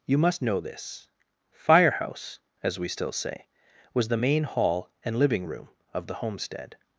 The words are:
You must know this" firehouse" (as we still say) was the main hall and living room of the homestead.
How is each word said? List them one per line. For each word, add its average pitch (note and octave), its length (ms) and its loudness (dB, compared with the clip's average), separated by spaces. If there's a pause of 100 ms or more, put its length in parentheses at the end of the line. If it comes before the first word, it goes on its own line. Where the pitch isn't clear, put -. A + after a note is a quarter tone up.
You C3+ 120 2
must E3+ 240 2
know G#2+ 180 2
this" - 480 -10 (440)
firehouse" - 880 2 (240)
(as F#2 160 -2
we F2+ 80 -2
still D#2 240 -4
say) - 360 -8 (460)
was A#2+ 140 2
the A#2 100 0
main C#3 280 2
hall F2+ 480 0 (120)
and A2+ 140 -2
living A#2+ 300 2
room C2 240 -10 (240)
of F2+ 140 -4
the - 80 -8
homestead. - 600 -8 (240)